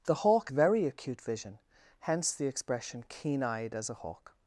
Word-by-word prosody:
The 165 Hz, -, +4 dB
hawk 210 Hz, +3 st, +5 dB
very 165 Hz, +10 st, +5 dB
acute 130 Hz, -2 st, -5 dB
vision; 110 Hz, -3 st, -7 dB, 0.4 s
hence 165 Hz, 0 st, +1 dB
the 145 Hz, -, -3 dB
expression, 125 Hz, -3 st, -4 dB
"Keen 145 Hz, -3 st, -3 dB
eyed 115 Hz, -2 st, -3 dB
as 110 Hz, +1 st, -4 dB
a 120 Hz, -, -8 dB
hawk." 80 Hz, -7 st, -13 dB
130 Hz, 175 wpm, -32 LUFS, 115-160 Hz, 0.4 s, hawk